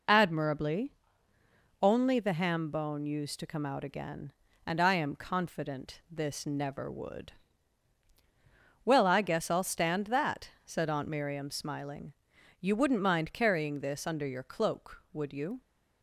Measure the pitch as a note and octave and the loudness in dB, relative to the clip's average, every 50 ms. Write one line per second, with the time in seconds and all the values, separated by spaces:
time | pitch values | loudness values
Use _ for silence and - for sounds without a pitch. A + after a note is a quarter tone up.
0 | _ - G#3 A3 G#3+ E3 E3 D#3 D#3 D3+ D3 D3 D3+ D3+ D#3 F#3+ B3+ C#4+ _ _ | _ 8 8 8 8 6 4 0 0 0 0 0 0 0 0 0 -2 -6 _ _
1 | _ _ _ _ _ _ _ _ _ _ _ _ _ _ _ _ - G3 A3 B3 | _ _ _ _ _ _ _ _ _ _ _ _ _ _ _ _ 4 6 6 6
2 | B3+ C4 C4 B3 F#3+ G3+ E3+ D#3 F#3 F3 E3+ E3 D#3+ D3+ D3 D#3+ D3+ D3+ D3 D3 | 4 4 2 2 2 0 0 2 2 2 2 0 -2 -2 -2 -2 -2 -2 -4 -4
3 | D3 D3 D3 D3+ D3 C#3+ - - E3+ - - D#3 D3 C#3 C#3 C#3+ C#3+ C#3+ - D3+ | -4 -4 -4 -4 -4 -6 -6 -10 -10 -6 -4 -4 -4 -4 -4 -6 -8 -8 -8 -8
4 | C#3+ D3 D3 D#3 D3+ C#3 _ _ _ _ _ _ _ - E3 D#3+ F3 F#3 G3 F3 | -8 -8 -10 -10 -12 -14 _ _ _ _ _ _ _ -4 0 2 4 4 4 2
5 | D3+ C#3+ D3+ _ - - F#3 F#3 F3+ D#3 - - D3 D3 C#3 C3 - - - - | 0 -2 -4 _ -6 -4 -2 -2 -2 -4 -6 -8 -8 -6 -8 -10 -10 -14 -18 -20
6 | _ _ E3 D#3 D#3 C#3+ C#3 - - D#3 D3 C#3+ C#3+ C#3 C3+ - B2+ C#3+ C#3+ - | _ _ -6 -4 -4 -4 -4 -6 -6 -4 -2 -2 -2 -4 -4 -6 -8 -8 -8 -8
7 | - - - - - - - - _ _ _ _ _ _ _ _ _ _ _ _ | -10 -10 -10 -12 -14 -16 -20 -20 _ _ _ _ _ _ _ _ _ _ _ _
8 | _ _ _ _ _ _ _ _ _ - _ _ - _ _ _ _ G#3+ C4+ C4+ | _ _ _ _ _ _ _ _ _ -20 _ _ -20 _ _ _ _ 6 6 6
9 | G#3 F#3 F3 G#3 G#3 F3 E3 E3 - - E3+ F3 F#3+ - - - E3+ E3 F3 G3+ | 8 6 6 4 4 4 0 0 2 2 0 0 0 -2 0 0 2 2 2 0
10 | G#3 G#3 A#3 C4+ D4+ G3 - - - - - _ _ - - F3+ E3 D3+ D3+ D3 | 0 0 0 0 0 0 -4 -6 -10 -18 -20 _ _ -6 -2 -2 0 0 0 -2
11 | C#3+ - D#3 D3 D3 C#3+ C#3+ C#3+ C#3 C#3+ - - - D#3 C#3 C3+ C#3+ C#3+ C#3+ D#3 | -2 -2 -4 -4 -4 -4 -4 -6 -8 -8 -8 -8 -6 -6 -8 -8 -8 -10 -12 -12
12 | - D#3 - _ _ _ _ - - - _ _ - F#3 G#3 G#3 C#4+ D4 C4+ G#3 | -14 -16 -18 _ _ _ _ -20 -20 -20 _ _ -2 0 2 2 4 2 4 2
13 | G3 G3 F3 E3 D#3 - - - A#3 A3 F#3+ D#3+ D3+ D3 D3 C#3 C#3 C#3 D3 - | 4 2 2 2 0 -2 -2 2 2 2 4 2 0 -2 -4 -4 -4 -4 -6 -4
14 | - F3 E3 D3+ D3 C#3 B2+ B2+ C3 _ - - A3 F3+ - - _ - - - | -4 -6 -4 -4 -4 -4 -6 -8 -10 _ -4 0 0 0 0 -4 _ -20 -20 -20
15 | _ _ - D#3 D3 C#3 C#3 C#3 C#3+ F3 A#3+ B3+ _ _ _ _ _ _ _ _ | _ _ -6 -6 -6 -6 -4 -6 -6 -6 -8 -10 _ _ _ _ _ _ _ _